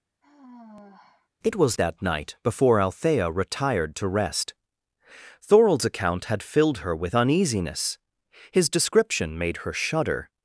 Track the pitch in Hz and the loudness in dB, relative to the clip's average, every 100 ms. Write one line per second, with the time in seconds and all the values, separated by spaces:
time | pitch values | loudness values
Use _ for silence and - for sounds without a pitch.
0 | _ _ 285 294 262 247 226 208 202 190 | _ _ _ _ -20 -20 -20 -20 -20 -20
1 | _ _ _ _ 226 214 139 - 85 - | _ _ _ _ -4 2 0 2 -4 -2
2 | 92 78 - - 120 - 131 110 95 - | -4 -4 -6 -6 -6 2 4 6 2 -2
3 | 160 143 85 85 95 - 139 104 80 - | -2 0 0 -2 -4 -4 -2 0 -2 -4
4 | 98 98 92 - - _ _ _ _ _ | -2 0 -2 -4 -8 _ _ _ _ _
5 | _ - - - - 208 226 143 113 - | _ -20 -20 -20 4 6 6 4 -2 -2
6 | 90 87 - 104 - 147 156 143 92 80 | -2 -2 -4 -6 0 2 2 0 -6 -4
7 | 87 117 123 165 180 107 82 71 - - | -2 0 2 2 2 0 -4 -6 -8 -8
8 | _ _ _ _ - 185 170 170 - 220 | _ _ _ _ -2 0 0 0 2 2
9 | 220 - 82 80 85 82 87 - - 160 | 2 -4 -4 -2 -4 -4 -8 -6 -4 -2
10 | 110 65 - _ | -2 -4 -6 _